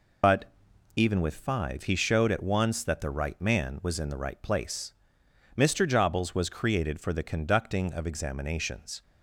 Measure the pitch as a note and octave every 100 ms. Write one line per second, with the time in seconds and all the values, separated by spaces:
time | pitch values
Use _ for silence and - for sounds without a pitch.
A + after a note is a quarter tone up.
0 | _ _ G2+ F#2+ - _ _ _ _ -
1 | A2 G2+ D#2+ - - C3 C#2+ B1+ - F#2
2 | - A2+ A2+ G2 F2+ G#2 A2+ A2+ - D#2+
3 | D#2 C#2+ D2 - F#2+ A2+ C2 C#2 F2 E2
4 | D2 C2+ C2+ - - G2 - - - _
5 | _ _ _ _ _ - D3 - F#3 B2
6 | F#2 F#2 F2+ F#2 F2 - A#2 G#2 D#2 D2
7 | - D#2+ - E2 D#2 G#2+ - F#2+ F#2 D#2
8 | E2 D2+ D2 C2+ C#2+ E2 - B1 - -
9 | _ _